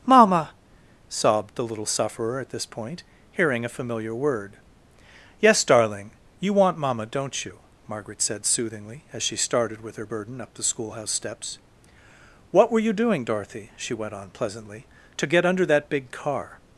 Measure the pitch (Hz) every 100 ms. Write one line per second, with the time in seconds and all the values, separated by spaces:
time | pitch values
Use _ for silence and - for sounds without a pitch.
0 | - 262 208 180 147 - _ - - _
1 | - - 135 107 104 - 120 107 107 -
2 | 110 - 113 131 120 113 - - 110 175
3 | - - - - 165 120 120 - 123 113
4 | 110 113 147 117 101 104 - _ _ -
5 | - - - - 214 214 - 127 110 101
6 | 101 - - - 185 202 185 160 139 117
7 | 110 139 135 - 101 - - _ - 107
8 | 104 104 - 104 - - 113 110 104 135
9 | - 120 - 110 - 127 113 110 110 110
10 | 107 113 104 131 104 - - - 110 110
11 | 107 - 107 110 - - _ _ - -
12 | - - - - - 175 233 226 220 196
13 | 240 175 117 107 98 110 101 - - 113
14 | 107 101 98 - 113 110 107 107 - -
15 | - - 147 170 175 185 165 147 - 143
16 | 127 - 151 131 82 - _